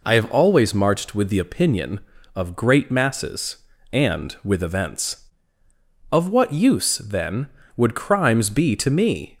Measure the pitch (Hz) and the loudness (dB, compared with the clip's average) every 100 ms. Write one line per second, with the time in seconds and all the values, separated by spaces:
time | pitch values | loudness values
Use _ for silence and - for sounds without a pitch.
0 | - 113 110 127 185 175 107 101 98 101 | 2 2 2 2 4 4 2 2 2 0
1 | - 104 98 98 85 - 175 101 67 98 | -4 -4 0 -2 -2 -2 0 0 -4 -10
2 | - - - - 90 87 113 143 135 127 | -12 -20 -14 -8 -8 -2 2 2 2 0
3 | 135 - - - - - _ _ - 127 | 0 -4 -8 -8 -10 -12 _ _ -6 -2
4 | 135 78 73 - 101 95 87 95 85 - | 0 -2 -8 -10 -2 -2 -2 -4 -4 -6
5 | - - - _ _ _ _ _ _ _ | -8 -10 -18 _ _ _ _ _ _ _
6 | - 160 180 233 254 147 247 131 - - | -2 -2 2 0 0 2 2 2 -2 -6
7 | 107 98 80 101 143 - _ - 117 - | -4 -4 -4 -4 -6 -14 _ 0 0 0
8 | - 202 147 113 104 120 160 101 139 151 | -2 2 4 2 2 0 0 0 0 0
9 | 226 85 73 _ | 0 -2 -8 _